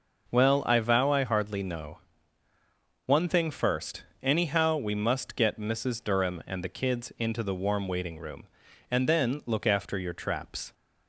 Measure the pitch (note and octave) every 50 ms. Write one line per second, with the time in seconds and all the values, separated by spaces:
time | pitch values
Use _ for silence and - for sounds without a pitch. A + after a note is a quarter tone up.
0 | _ _ _ _ _ _ - B2 C3 C3+ C#3 C#3+ - - A#2+ A#2+ G#2+ A#2 A#2 A#2+
1 | C3+ C#3+ C#3+ C#3 C3+ G2+ A#2 G#2+ G#2 G#2 G#2+ G2+ G2 F#2+ F2 D#2+ D#2 D2+ D2+ -
2 | _ _ _ _ _ _ _ _ _ _ _ _ _ _ _ _ _ _ _ _
3 | _ - A#2+ - F3+ E3 - F3 E3 D#3 - - - G#2 E2+ D2+ - - - -
4 | - - _ _ - C3 D3 E3+ F3 C#3+ C#3+ E3+ D#3+ D#3+ D#3+ D3+ A#2 G#2 G#2 G#2
5 | G#2+ A2+ C3 C3 - - - - A#2 G#2+ - - G#2+ G#2+ A2+ - - C3 A#2 -
6 | _ G#2+ G2 F#2+ F#2+ F2+ F2+ - - - F#2+ F#2 F2 F#2 _ - C3+ B2+ B2+ A#2+
7 | A#2 - - - A#2 A2+ A2 A#2 A2 G2 F#2+ F#2 F#2+ G2+ G#2 G2+ G2 F#2 F#2 F2+
8 | F2+ E2+ E2 D#2+ D#2+ D#2 D2 C#2+ - - _ _ _ - - - _ _ B2 B2+
9 | C3 C3 E3 E3 C3+ A#2+ C3+ D3+ - A#2+ A2 G#2+ - A#2 G2+ G2+ - - - F#2+
10 | F#2 F2 E2+ - - G2+ F2 D2 D2+ - - - - - _ _ _ _ _ _
11 | _